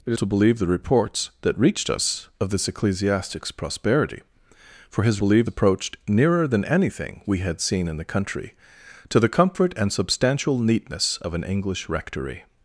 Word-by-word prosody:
It 120 - -3
to 115 -1 -1
believe 105 +3 +4
the 90 - -1
reports 90 0 +1
that - - 0
reached - - +2
us - - -1
of 95 - -2
this 100 -3 0
ecclesiastic's 100 -2 -2
prosperity, - - -1 0.7
for 110 - -1
his 110 -2 +1
believe 105 +3 +4
approached 100 -4 0
nearer 155 +10 +4
than 110 -6 +1
anything 150 - -1
we 100 -2 0
had 85 -3 -4
seen 95 -3 0
in 80 -2 -6
the 80 - -8
country 100 +3 -5 0.6
to 120 - +5
the 115 - +5
comfort 180 - +2
and 100 -2 -1
substantial 130 - +1
neatness 115 -2 0
of 85 -1 -8
an 85 - -4
English 95 0 -4
rectory. 65 -1 -7
100 Hz, 165 wpm, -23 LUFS, 95-120 Hz, 0.7 s, to